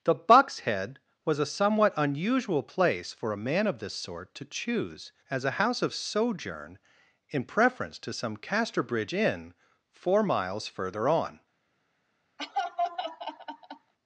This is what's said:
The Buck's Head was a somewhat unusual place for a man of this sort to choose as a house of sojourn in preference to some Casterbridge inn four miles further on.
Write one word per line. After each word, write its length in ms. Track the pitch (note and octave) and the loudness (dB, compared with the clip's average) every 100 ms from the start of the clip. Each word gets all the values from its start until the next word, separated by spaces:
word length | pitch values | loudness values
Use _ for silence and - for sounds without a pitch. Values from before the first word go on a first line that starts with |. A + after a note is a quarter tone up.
The 120 | - | 2
Buck's 460 | D3+ - B3 C4+ - | 2 8 8 8 -2
Head 360 | - G2 G2+ C3+ _ _ | -2 -2 -4 -10 _ _
was 120 | - D3 | -2 0
a 80 | |
somewhat 480 | C#3+ - G3+ G#3+ G#3 | -2 2 2 6 4
unusual 680 | - D3 C#3+ G3 C4 A3 D3+ | 4 0 0 0 0 2 0
place 500 | - - F3 F#2 F2 | 0 2 2 2 -6
for 180 | - A2+ | -6 -4
a 120 | G2+ | -2
man 240 | A2+ E3+ G#3+ | 0 0 0
of 100 | B2 | -2
this 160 | G2+ | -8
sort 400 | - - E2+ F#2 | -8 -10 -10 -12
to 120 | - | -14
choose 680 | - - - A#3 G2 D#2 - _ _ | -12 -8 -4 -2 -4 -8 -18 _ _
as 160 | C3+ | -4
a 140 | C3+ A#2+ | -4 0
house 240 | G#3+ A#3+ | 0 0
of 100 | D#3+ | -2
sojourn 880 | - - G#3 A#3+ F#3+ G2 D#2+ D2 F#2+ _ _ _ _ _ | -2 -4 0 0 -2 -8 -10 -12 -16 _ _ _ _ _
in 160 | C#3+ | -4
preference 540 | A2+ - B3 - E2 C2+ | -2 4 4 2 -10 -8
to 140 | - | -10
some 260 | - A#2 G#2+ | -6 -6 -8
Casterbridge 760 | - G#3 A3+ - A#2+ A#2 G#2 | -4 -2 -2 -2 -2 -2 -2
inn 400 | F3+ G#3+ F#2 E2 _ _ _ _ | 0 0 0 -10 _ _ _ _
four 320 | _ F3 G3+ | _ 2 2
miles 440 | G3+ A#2 F#2 G#2 - | 4 0 0 -4 -8
further 400 | - F#2 G2+ B2 | -6 -6 0 2
on. 340 | D#3 F#2+ D#2 _ _ _ _ _ _ _ _ _ _ - - F5 - F4 F4 E4 - - - - D4 - D4 _ _ | 2 0 -8 _ _ _ _ _ _ _ _ _ _ -6 -4 -4 -2 -2 -2 -8 -10 -14 -12 -16 -16 -18 -20 _ _